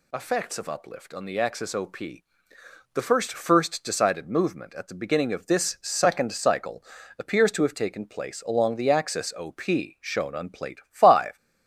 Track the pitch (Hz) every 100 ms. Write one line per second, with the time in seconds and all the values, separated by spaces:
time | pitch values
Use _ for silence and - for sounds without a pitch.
0 | _ 131 - 247 - - - 76 - -
1 | - 90 98 98 117 - 107 107 92 -
2 | 90 60 _ _ _ - - - _ -
3 | - 247 - - - 170 165 - - -
4 | 104 82 82 143 175 69 58 - - 92
5 | 107 151 135 92 - 175 - - - -
6 | 180 - 120 - 127 76 - 57 - -
7 | - - - 208 220 - 147 - 104 104
8 | 104 - 67 - - 117 113 117 123 151
9 | 156 - - - 82 - - 160 78 _
10 | - 107 73 73 90 - 69 64 _ -
11 | 202 95 60 - _ _